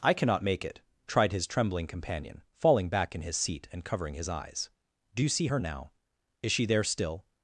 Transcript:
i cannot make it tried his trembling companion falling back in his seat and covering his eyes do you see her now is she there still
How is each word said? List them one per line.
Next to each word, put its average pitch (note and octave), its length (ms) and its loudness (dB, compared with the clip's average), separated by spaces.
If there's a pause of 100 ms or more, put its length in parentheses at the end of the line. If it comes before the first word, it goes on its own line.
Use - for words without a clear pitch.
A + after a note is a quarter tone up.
i D#3 120 6
cannot A2 280 2
make F#2+ 220 0
it - 180 -10 (260)
tried G#2+ 240 4
his F#2+ 160 -2
trembling F#2 400 0
companion E2 540 -8 (120)
falling A2 360 4
back F#2+ 240 0
in E2+ 80 -6
his E2 140 -6
seat - 360 -4
and F2+ 120 -8
covering E2 300 -4
his E2 160 -6
eyes - 400 -8 (460)
do B2+ 80 2
you D3+ 80 4
see D#3+ 180 0
her C3+ 160 0
now D2 320 -6 (500)
is A#2 100 0
she A#2+ 140 2
there G#2+ 180 4
still F2 400 -4 (180)